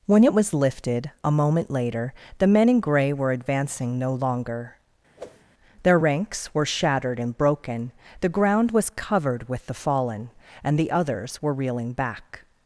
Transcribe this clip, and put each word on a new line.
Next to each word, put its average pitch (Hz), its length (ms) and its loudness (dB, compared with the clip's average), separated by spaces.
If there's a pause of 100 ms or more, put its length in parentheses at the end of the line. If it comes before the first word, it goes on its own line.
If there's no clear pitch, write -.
When 208 160 8
it 254 100 6
was 208 200 2
lifted 131 580 0 (140)
a 147 60 2
moment 151 380 2
later 120 440 -4 (240)
the 190 100 4
men 208 220 4
in 247 100 4
gray 143 320 0
were 135 220 -2
advancing 127 680 -4
no 127 140 -2
longer. 123 640 -6 (1080)
Their 180 160 6
ranks 156 560 -2
were 151 120 2
shattered 131 540 0
and 120 160 -4
broken, 123 560 -2 (300)
the 185 80 0
ground 208 420 2
was 220 180 2
covered 127 600 -2
with 127 180 -6
the 123 80 -8
fallen 123 560 -2 (320)
and 147 160 2
the 160 120 0
others 131 520 -2
were 147 100 0
reeling 123 380 -4
back. - 540 -8 (220)